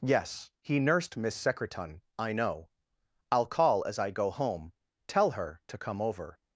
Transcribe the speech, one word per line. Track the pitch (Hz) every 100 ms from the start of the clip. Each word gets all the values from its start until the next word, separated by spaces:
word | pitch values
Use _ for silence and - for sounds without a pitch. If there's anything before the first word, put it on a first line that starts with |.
Yes, | 135 127 90 - - _
he | - 143
nursed | 135 175 170
Miss | 123 113
Secretan, | - 131 - 117 - 85 80 _ -
I | 113
know. | 110 113 78 - _ _ _ _ _ _
I'll | 123
call | 117 - 165 101
as | - 104
I | 101
go | 98 101
home | 92 135 87 80 _ _ _ -
tell | 196 202
her | 98 82 90 -
to | -
come | - 101
over." | 110 98 80 - _